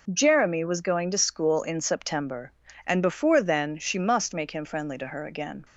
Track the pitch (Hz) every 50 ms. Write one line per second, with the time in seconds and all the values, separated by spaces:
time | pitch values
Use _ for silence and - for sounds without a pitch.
0 | _ - 180 - 269 302 311 294 226 180 170 165 165 170 175 175 170 190 175 175
1 | 175 180 196 196 - - - - 160 156 156 156 - - 165 165 151 - 175 -
2 | - - 165 147 143 135 131 120 123 - _ _ _ - - - - - 180 185
3 | 180 180 - - 294 311 330 294 208 175 156 147 147 147 151 156 - - - 190
4 | 180 214 247 220 - - - 165 151 - - 160 151 - - 156 151 147 135 127
5 | 135 135 147 143 151 151 156 151 147 151 143 139 147 _ _